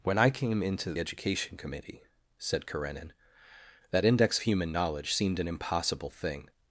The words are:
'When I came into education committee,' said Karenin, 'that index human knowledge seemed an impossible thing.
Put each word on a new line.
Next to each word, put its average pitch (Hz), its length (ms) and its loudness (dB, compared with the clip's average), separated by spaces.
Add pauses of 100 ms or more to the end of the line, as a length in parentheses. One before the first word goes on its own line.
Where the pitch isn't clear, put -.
'When 98 140 2
I 120 140 8
came 113 320 0
into 92 340 -2
education - 600 -4
committee,' - 440 -10 (380)
said - 260 -2
Karenin, 73 480 -8 (760)
'that 92 140 4
index 117 360 6
human 90 320 2
knowledge 80 400 -2
seemed 95 260 0
an 85 80 0
impossible 85 640 -2
thing. 71 400 -6 (220)